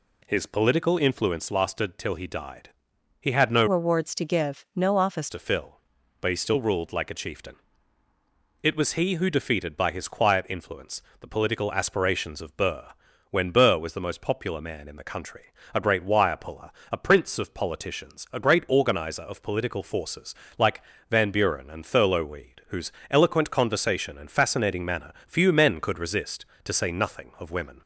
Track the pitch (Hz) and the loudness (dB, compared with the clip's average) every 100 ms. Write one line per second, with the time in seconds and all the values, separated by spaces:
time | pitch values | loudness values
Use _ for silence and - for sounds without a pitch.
0 | _ _ _ 104 - 104 110 151 165 175 | _ _ _ -2 -2 2 2 2 0 2
1 | 139 - 104 85 - 98 95 - 104 - | 2 2 -2 -2 -2 0 0 -2 -6 -4
2 | 107 82 87 87 69 64 - _ _ _ | -6 -6 -6 -8 -10 -16 -20 _ _ _
3 | _ _ 143 127 120 117 110 180 170 165 | _ _ -2 2 2 4 4 2 2 0
4 | 156 - 160 175 147 139 _ - 185 202 | -2 -6 -2 0 -2 -6 _ 0 2 2
5 | 190 165 147 - - 92 - _ _ _ | 2 -2 -8 -10 -2 -2 -4 _ _ _
6 | _ _ 92 87 - 110 110 92 82 87 | _ _ -2 -2 0 0 2 0 0 -4
7 | 78 90 92 76 - 64 _ _ _ _ | -4 -6 -8 -10 -16 -20 _ _ _ _
8 | _ _ _ _ _ _ 156 156 147 - | _ _ _ _ _ _ -2 0 -2 0
9 | 185 170 185 143 - 107 87 76 87 85 | -2 0 0 0 0 -2 -2 -2 -2 -2
10 | - - 107 95 - 92 - 73 67 - | -10 0 2 2 0 -10 -10 -16 -12 -16
11 | _ _ 82 107 107 110 104 95 92 98 | _ _ -8 -2 0 0 -2 -2 -2 0
12 | 92 92 85 73 80 - 95 73 - - | 0 0 -4 -10 -16 0 0 0 -14 -20
13 | _ _ _ 95 92 101 127 85 82 - | _ _ _ -2 2 6 6 4 -2 -6
14 | 87 85 - 131 98 80 82 78 73 73 | -6 -4 -4 -4 -4 -8 -8 -12 -14 -16
15 | - 92 - - - _ - 110 101 95 | -10 -10 -10 -18 -20 _ -4 0 2 2
16 | 90 107 92 76 - 69 - - - 110 | 4 4 4 0 -8 -14 -18 -20 -8 -8
17 | - 190 - - 101 - 92 80 92 - | 4 4 4 -8 -8 -4 -4 -4 -8 -10
18 | - - - 123 131 170 - 135 127 92 | -14 -20 -12 -2 2 2 4 2 4 0
19 | 80 78 85 101 - 104 117 101 - 101 | -4 -8 -12 -12 -4 -4 -2 -6 -4 -6
20 | 80 - - - - - 110 - _ - | -6 -12 -14 -18 -20 2 2 2 _ -20
21 | _ 113 107 101 98 69 67 80 - 127 | _ 2 2 2 2 0 -10 -16 0 4
22 | 101 90 76 73 - - _ 90 - - | 4 2 -2 -10 -18 -20 _ -8 -8 -14
23 | - 143 170 160 156 - 120 104 - 92 | 0 4 4 2 0 0 0 0 -2 -2
24 | - 71 76 - - 131 104 90 87 85 | -6 -10 -4 0 0 2 0 0 -4 -6
25 | 73 - - - 185 156 151 80 - 87 | -8 -20 -6 2 4 6 6 4 -4 -4
26 | 85 98 - - - _ - - 95 87 | -2 -4 -4 -12 -16 _ -6 -2 -2 -2
27 | 104 - 64 - 82 87 69 65 | -4 -4 -18 -16 -8 -6 -8 -14